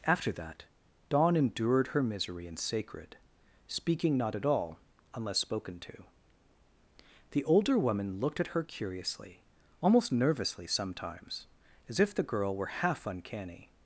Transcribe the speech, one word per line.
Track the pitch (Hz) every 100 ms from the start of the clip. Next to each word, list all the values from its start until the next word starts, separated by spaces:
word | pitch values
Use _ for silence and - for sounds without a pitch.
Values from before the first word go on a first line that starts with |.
After | - 175 123
that, | 90 80 - - _ _ _ _
Dawn | 139 165
endured | 170 127 - 113 131 127
her | 147
misery | 123 104 - 90 87
in | -
sacred, | - 110 - 85 - - - _ - - -
speaking | - - 165 165 135
not | 110
at | 107
all, | 139 131 82 82 - _ _
unless | - 107 95
spoken | - 107 - 87
to. | - - - _ _ _ _ _ _ _ _ - - - -
The | 143
older | 151 175 208 262
woman | 127 104 101 95
looked | 139 -
at | 170
her | 165
curiously, | 160 - 101 92 90 - 98 - _ _ _ _
almost | 180 240 240
nervously, | 123 135 160 - - 87
sometimes, | - 98 90 87 85 - - - - - - -
as | 117
if | 202
the | -
girl | 156 107 98
were | 98 95
half | - 175 151
uncanny. | - 92 - 107 92 85 - _